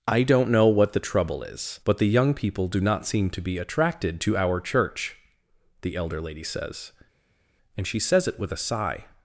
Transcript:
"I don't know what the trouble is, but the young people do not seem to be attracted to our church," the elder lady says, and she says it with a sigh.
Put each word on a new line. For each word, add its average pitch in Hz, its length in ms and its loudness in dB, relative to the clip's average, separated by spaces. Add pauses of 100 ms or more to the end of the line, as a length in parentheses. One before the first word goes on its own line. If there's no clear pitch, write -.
"I 117 160 2
don't 127 260 4
know 110 180 6
what 104 260 6
the - 60 2
trouble 78 440 -2
is, - 400 -12
but 104 160 2
the 110 80 4
young 123 260 4
people 98 340 -2
do 92 140 0
not 101 240 0
seem 98 240 0
to 92 120 -8
be 90 180 -4
attracted 90 640 -2
to 104 160 0
our 90 220 0
church," - 580 -2 (640)
the 90 140 -6
elder 82 240 -4
lady 80 240 -8
says, - 480 -10 (840)
and 95 100 -4
she 110 140 -4
says 185 260 2
it - 100 -4
with 104 140 -6
a 82 60 -6
sigh. 101 480 -6 (200)